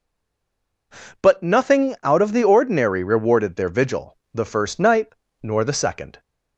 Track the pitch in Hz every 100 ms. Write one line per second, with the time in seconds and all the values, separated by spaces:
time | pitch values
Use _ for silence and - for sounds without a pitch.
0 | _ _ _ _ _ _ _ _ _ -
1 | - _ 285 - 170 220 - 277 269 240
2 | 135 160 208 233 202 208 262 170 113 95
3 | 92 113 113 117 104 85 92 92 131 95
4 | 67 _ _ 113 110 107 104 - 202 226
5 | 220 _ _ _ 110 107 113 143 101 -
6 | 71 - _ _ _